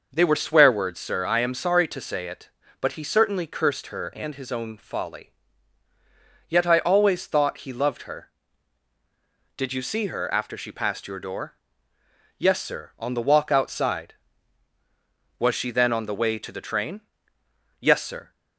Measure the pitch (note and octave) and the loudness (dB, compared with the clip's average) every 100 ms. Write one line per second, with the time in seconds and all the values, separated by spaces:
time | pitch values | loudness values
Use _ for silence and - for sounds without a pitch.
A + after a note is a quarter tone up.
0 | _ D3+ E3+ D3+ - D#3 C#3+ G#2+ F#2 F2 | _ 0 2 2 4 8 8 8 -2 -6
1 | - F#2+ F#2 A#2 B2 B2+ F3+ F3 E3 C3+ | -6 -4 0 0 0 -2 0 2 2 -6
2 | - F#2+ F2+ F2+ - _ _ _ C3 - | -6 -6 -6 -10 -16 _ _ _ -4 -4
3 | D3+ G#3+ G#3+ G3 E3 - D3+ C3+ - G2 | -2 2 2 0 -6 -2 -2 -2 -10 -8
4 | F2 - D3+ C#3 B2+ A#2+ A2+ A2 _ A2 | -8 -8 -8 -8 -6 -6 -6 -10 _ -6
5 | F2+ D#2+ - _ _ _ _ _ _ _ | -6 -8 -18 _ _ _ _ _ _ _
6 | _ _ _ _ _ E3+ F3 E3 E3+ G3 | _ _ _ _ _ 0 4 2 4 4
7 | G#3 F3+ - D3+ C#3+ - C3+ A#2+ C#3+ B2+ | 4 0 0 2 2 -2 -12 0 0 -2
8 | - E2 - _ _ _ _ _ _ _ | -12 -12 -12 _ _ _ _ _ _ _
9 | _ _ _ _ _ - C3+ C3 B2+ A3 | _ _ _ _ _ -8 -4 -4 -4 -4
10 | G3+ G#2 F2 G#2 - G#2+ G#2+ - G#2+ G2 | -4 -4 -2 -4 -4 -12 -12 -4 -4 -4
11 | - F#2+ F#2+ F#2+ D3+ _ _ _ _ _ | -8 -8 -6 -6 -8 _ _ _ _ _
12 | _ _ _ _ F3 F#3+ - E2+ D2+ _ | _ _ _ _ 0 0 -6 -10 -12 _
13 | A#2+ A#2+ A#2+ D3+ C#3 C#3 - - C3 F2 | -4 -2 4 4 6 0 0 -2 -2 -2
14 | E2 - _ _ _ _ _ _ _ _ | -8 -20 _ _ _ _ _ _ _ _
15 | _ _ _ _ A#2+ - B2+ A#2 B2 A#2 | _ _ _ _ 0 0 -2 2 2 2
16 | G#2+ G2+ A2+ A2 - F#2+ - A2 A#2 G#3 | -2 -2 0 -2 -8 -12 -4 -4 -4 -10
17 | _ _ _ _ _ _ _ _ B2+ D3 | _ _ _ _ _ _ _ _ 2 2
18 | - E2+ - _ _ | 2 -12 -14 _ _